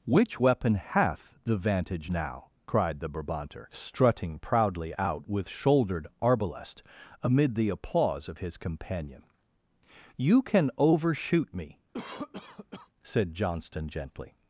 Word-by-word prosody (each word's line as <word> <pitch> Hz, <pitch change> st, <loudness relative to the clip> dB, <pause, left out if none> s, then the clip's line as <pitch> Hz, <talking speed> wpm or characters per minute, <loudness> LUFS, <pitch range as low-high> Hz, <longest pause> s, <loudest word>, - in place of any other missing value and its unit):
"Which 210 Hz, -, +3 dB
weapon 125 Hz, -3 st, +4 dB
hath 95 Hz, -, 0 dB
the 115 Hz, -2 st, +1 dB
vantage 90 Hz, -4 st, -2 dB
now?" 75 Hz, -7 st, -5 dB, 0.2 s
cried 80 Hz, -4 st, 0 dB
the 80 Hz, -, -5 dB
Brabanter, 75 Hz, 0 st, -8 dB
strutting 80 Hz, -4 st, +1 dB
proudly 100 Hz, -9 st, 0 dB
out 90 Hz, -5 st, -3 dB
with 100 Hz, -3 st, -3 dB
shouldered 120 Hz, -, +2 dB, 0.2 s
arbalest, 115 Hz, -8 st, 0 dB, 0.4 s
amid 130 Hz, 0 st, +3 dB
the 110 Hz, -1 st, +1 dB
applause 90 Hz, -, -1 dB
of -, -, -10 dB
his 85 Hz, -2 st, -8 dB
companion. 80 Hz, -4 st, -8 dB, 0.9 s
"You 200 Hz, -, +5 dB
can 195 Hz, -, +3 dB
overshoot 165 Hz, -, +3 dB
me," 75 Hz, -5 st, -10 dB, 1.2 s
said 80 Hz, -, -1 dB
Johnston 85 Hz, -5 st, -4 dB
gently. 75 Hz, -3 st, -11 dB
95 Hz, 115 wpm, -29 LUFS, 80-125 Hz, 1.2 s, You